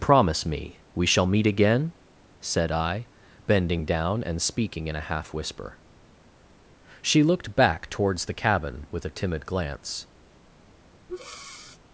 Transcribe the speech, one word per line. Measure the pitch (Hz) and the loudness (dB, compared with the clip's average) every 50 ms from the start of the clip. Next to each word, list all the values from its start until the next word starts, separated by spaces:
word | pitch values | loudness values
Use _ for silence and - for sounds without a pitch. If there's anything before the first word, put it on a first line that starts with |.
"Promise | - - 143 135 110 85 80 - - | 6 6 6 6 6 4 2 0 -2
me, | 85 76 - - - - - - - - | -4 -4 -4 -6 -10 -16 -20 -20 -8 -2
we | 85 90 | 0 2
shall | 87 - 104 92 | 4 4 4 4
meet | 90 98 107 107 | 4 4 4 4
again?" | 107 101 104 101 104 113 127 156 165 - - _ _ _ _ - _ - - | 2 4 4 4 4 4 2 0 -2 -6 -12 _ _ _ _ -20 _ -20 -14
said | - - - - 82 80 | -10 -4 0 0 0 0
I, | 80 80 80 82 90 113 120 - - - - - - - - | 0 0 0 -2 -4 -6 -8 -12 -20 -20 -20 -20 -20 -12 0
bending | - 107 98 90 85 87 85 80 | 2 2 4 4 2 0 -2 0
down, | 80 85 80 80 87 104 117 - | 0 0 0 0 0 -2 -2 -2
and | - 85 85 | -4 -4 -2
speaking | - - - - 113 - - 82 80 | -4 -2 -2 -2 -4 -4 -4 -6 -6
in | 78 78 | -6 -6
a | 78 | -6
half | 78 - 82 78 78 - | -6 -4 -6 -6 -6 -6
whisper. | - 78 73 - - - 50 - - - - - - - - - - _ - - _ - - - - - - - - _ - - - - | -8 -8 -8 -8 -10 -12 -14 -14 -16 -18 -20 -20 -20 -20 -20 -20 -20 _ -20 -20 _ -20 -20 -20 -20 -20 -20 -20 -20 _ -20 -20 -20 -8
She | - - - 156 | -4 2 4 4
looked | 147 160 180 175 - 107 101 | 6 4 2 0 -2 -4 2
back | - 127 98 80 - - - | 4 4 4 4 -2 -8 -10
towards | - - 101 98 95 85 - | -4 0 0 0 0 -2 -6
the | - | -8
cabin | 90 - - 113 104 90 80 71 62 - 76 - | -8 -2 0 2 2 2 -2 -4 -8 -10 -12 -8
with | - 85 - | -8 -8 -8
a | 95 | -8
timid | - - - 92 85 78 73 | -6 -4 -4 -2 -4 -4 -4
glance. | - 90 92 85 71 69 - - - - - - _ _ - - - _ - - - - - - - - _ _ - - - - - 359 359 - - - - - - - - - - - - - _ | -4 -4 -4 -2 -4 -6 -10 -10 -12 -12 -12 -14 _ _ -20 -20 -20 _ -20 -20 -20 -20 -20 -20 -20 -20 _ _ -20 -20 -20 -14 -12 -12 -12 -12 -16 -16 -16 -16 -18 -18 -18 -20 -20 -20 -20 -20 _